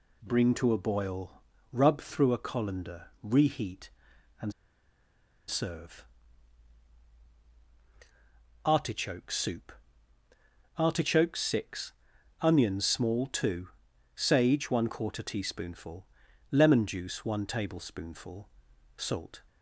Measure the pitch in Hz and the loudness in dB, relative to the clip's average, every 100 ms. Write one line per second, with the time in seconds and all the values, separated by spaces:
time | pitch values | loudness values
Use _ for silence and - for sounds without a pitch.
0 | _ _ - 120 120 120 123 110 110 101 | _ _ 0 4 4 4 2 2 0 0
1 | 98 92 92 - _ _ _ 120 143 147 | -2 -6 -10 -16 _ _ _ 4 4 4
2 | - - 135 120 - 123 104 95 87 85 | -10 2 2 2 -2 -4 -2 -4 -6 -10
3 | - _ 104 127 147 - 98 92 - _ | -14 _ 2 4 4 2 -8 -8 -18 _
4 | _ _ _ _ 107 - _ _ _ _ | _ _ _ _ -8 -8 _ _ _ _
5 | _ _ _ _ - - 98 82 82 - | _ _ _ _ -10 -6 -6 -8 -14 -20
6 | - - - - _ - - - _ - | -20 -20 -20 -20 _ -20 -20 -20 _ -20
7 | - - - _ _ _ _ _ _ _ | -20 -20 -20 _ _ _ _ _ _ _
8 | - _ _ _ _ _ - 156 - 104 | -20 _ _ _ _ _ 2 2 2 -8
9 | - 92 - - - 85 - - _ _ | -6 -8 -8 -4 -4 -6 -12 -20 _ _
10 | _ _ _ _ _ _ _ - 160 160 | _ _ _ _ _ _ _ -2 0 0
11 | 147 160 170 - - 110 - - - _ | 2 4 2 -2 -4 -4 -4 -14 -14 _
12 | _ _ _ _ 165 160 110 98 - - | _ _ _ _ 4 6 4 2 -2 0
13 | 117 117 131 - 117 90 90 _ _ _ | 0 0 -2 -2 -2 -2 -8 _ _ _
14 | _ - - 139 123 143 - 120 113 - | _ -6 2 4 4 2 0 0 0 -2
15 | 110 - - 101 95 - 90 85 82 87 | -6 -6 -6 -6 -6 -8 -10 -10 -14 -14
16 | - _ - _ _ 139 156 127 101 92 | -18 _ -20 _ _ 6 8 6 4 -4
17 | 90 - 113 104 101 120 101 90 - - | -6 -8 -4 -4 -4 -4 -6 -8 -10 -10
18 | 82 78 85 92 107 - _ - _ - | -10 -12 -14 -14 -16 -20 _ -20 _ -12
19 | - 87 - - _ _ | -6 -6 -6 -20 _ _